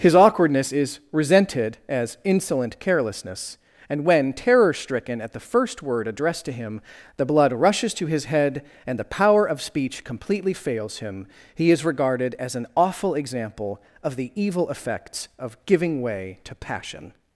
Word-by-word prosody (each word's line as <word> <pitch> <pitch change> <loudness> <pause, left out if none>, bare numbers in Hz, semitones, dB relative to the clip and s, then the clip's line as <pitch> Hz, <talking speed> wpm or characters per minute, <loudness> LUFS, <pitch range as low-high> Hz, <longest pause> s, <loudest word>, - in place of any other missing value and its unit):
His 175 -1 +7
awkwardness 170 -9 +7
is 140 0 -1
resented 155 - +3
as 120 -3 -3
insolent 185 - 0
carelessness, 100 - -2 0.3
and 145 +1 -3
when, 145 -6 +4
terror 245 - +5
stricken 120 -4 -5
at 115 0 -10
the - - -10
first 245 -5 -1
word 120 -5 -3
addressed 165 +8 -3
to 145 - -6
him, 110 -4 -9 0.4
the 140 - 0
blood 145 -2 +4
rushes 200 - +3
to 180 -5 -4
his 155 -2 -1
head 145 -2 0 0.2
and 125 -1 -3
the 110 - -5
power 210 - +5
of 150 -5 -3
speech 135 -1 -4
completely 190 - -3
fails 110 -8 -5
him, 95 -3 -10 0.3
he 165 +1 +2
is 165 -2 +5
regarded 130 -5 0
as 125 0 -6
an 120 -1 -5
awful 185 +3 +2
example 110 -7 -6 0.2
of 150 -4 -4
the 130 -2 -6
evil 200 -5 -1
effects - - -7
of 125 -3 -11
giving 170 -7 +2
way 95 -5 -6
to - - -14
passion. - - -10
140 Hz, 165 wpm, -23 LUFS, 120-175 Hz, 0.4 s, His